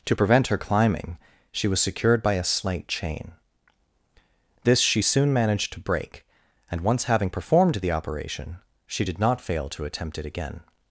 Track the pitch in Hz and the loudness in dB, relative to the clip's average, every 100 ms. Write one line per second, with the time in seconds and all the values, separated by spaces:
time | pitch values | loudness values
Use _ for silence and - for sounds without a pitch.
0 | - 110 101 123 127 101 - 104 113 87 | -2 0 4 4 4 -2 0 2 4 2
1 | - 85 _ _ _ - 104 95 - - | -6 -12 _ _ _ -4 0 0 -2 0
2 | 113 117 107 95 87 - 101 87 - - | 2 4 2 0 -2 -2 -2 -4 -6 -6
3 | 82 76 87 - _ _ _ _ _ _ | -6 -8 -12 -18 _ _ _ _ _ _
4 | _ _ _ _ _ _ 120 123 - 180 | _ _ _ _ _ _ 4 4 4 2
5 | 170 135 143 135 110 104 - - 85 87 | 2 2 2 2 2 0 -2 -8 -2 -2
6 | - - _ _ _ _ _ 85 92 123 | -4 -16 _ _ _ _ _ -2 0 0
7 | - 113 95 98 - 165 185 120 90 80 | 0 0 0 -4 2 4 4 2 0 -2
8 | 80 76 69 - 76 85 _ _ _ - | -2 -6 -6 -10 -10 -12 _ _ _ -4
9 | - 85 110 131 - 80 71 - 76 - | -2 2 0 0 -2 -4 -4 -8 -8 -6
10 | 82 78 76 87 71 80 - _ _ | -8 -8 -8 -8 -8 -10 -16 _ _